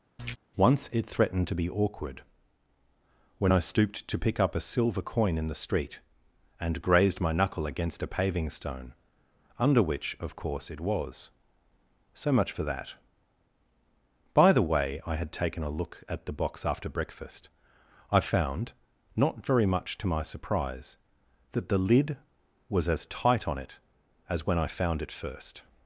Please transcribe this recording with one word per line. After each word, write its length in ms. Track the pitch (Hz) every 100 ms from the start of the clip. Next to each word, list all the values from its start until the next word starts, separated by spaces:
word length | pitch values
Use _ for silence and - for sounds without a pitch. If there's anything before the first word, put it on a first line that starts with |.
| _ - - - _ -
Once 320 | 98 139 -
it 120 | 117
threatened 440 | - - 107 92 87
to 60 |
be 140 | 85 87
awkward, 540 | 104 104 - 69 65 - _ _ _ _ _ _ _ _ _ _ _
when 140 | 98
I 80 | 92
stooped 480 | - - 107 - -
to 120 | 95
pick 200 | 113 107
up 160 | 95
a 60 | 82
silver 400 | - - 117 98
coin 380 | - - 104 80
in 80 | 80
the 80 |
street, 460 | 73 - 92 71 - _ _ _ _ _ _
and 220 | 85 78
grazed 380 | 90 87 98 -
my 120 | 85
knuckle 320 | 80 95 -
against 380 | 76 71 85 -
a 40 | 80
paving 440 | - 95 87 78
stone, 420 | - - 65 64 - _ _ _ _ _ -
under 220 | 127 127
which, 340 | 85 71 - -
of 140 | 80
course, 340 | - 82 71 -
it 100 | 78
was. 520 | 87 101 67 - - _ _ _ _ _ _ _ _
So 180 | - 147
much 220 | 127 92
for 100 | -
that. 300 | 73 67 - - _ _ _ _ _ _ _ _ _ _ _ _ _
By 180 | - 185
the 80 | 147
way, 400 | 82 78 69 69 -
I 80 |
had 180 | 80 82
taken 300 | - 87 85
a 80 | 76
look 320 | 76 85 - -
at 200 | 87 -
the 60 |
box 340 | 73 80 - 80
after 220 | 76 -
breakfast, 600 | 78 80 - - - - _ _ _ _ _ _
I 100 | 98
found 520 | - 95 71 71 120 _ _ _ _
(not 300 | - 143 -
very 200 | - 127
much 320 | 101 92 - -
to 80 | 98
my 140 | 80
surprise) 760 | 73 80 - 98 67 65 - - _ _ _ _ _
that 160 | 120 92
the 80 | 98
lid 400 | 95 123 147 143 _ _ _ _ _
was 220 | 98 80
as 160 | 80
tight 420 | - - 123 120 -
on 100 | 67
it 220 | 65 - _ _ _ _ -
as 180 | 87
when 140 | 90 85
I 80 | 76
found 340 | - 87 80
it 120 | 76
first. 500 | - 76 65 - - _ _